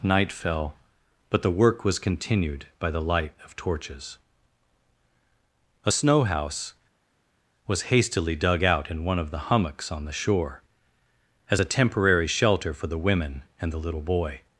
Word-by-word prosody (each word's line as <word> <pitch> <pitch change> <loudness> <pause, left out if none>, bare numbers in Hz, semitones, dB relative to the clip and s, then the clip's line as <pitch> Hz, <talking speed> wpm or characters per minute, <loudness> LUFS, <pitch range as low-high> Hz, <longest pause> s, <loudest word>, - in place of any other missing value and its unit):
Night 95 0 +3
fell, 75 -3 -4 0.5
but - - +1
the - - +3
work 115 +5 +4
was 95 -4 +2
continued 90 - -2
by 85 - -1
the 80 +1 -3
light 80 -1 -1
of - - -21
torches. - - -7 1.7
A - - +4
"snow 145 0 +5
house" 75 - -3 0.9
was - - 0
hastily 115 -10 +2
dug 90 +2 +1
out 85 -6 +3
in 80 -2 -6
one 90 0 0
of 80 -3 -5
the 75 -3 -8
hummocks 90 - 0
on 75 -2 -7
the 75 - -10
shore 85 -7 -1 0.9
as - - +4
a - - +4
temporary 100 -9 +4
shelter 75 - +2
for - - -7
the 80 - -5
women 80 -7 -1 0.2
and 85 -2 -4
the 80 - -6
little 80 -1 -6
boy. 85 -1 -2
85 Hz, 155 wpm, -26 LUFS, 75-95 Hz, 1.7 s, snow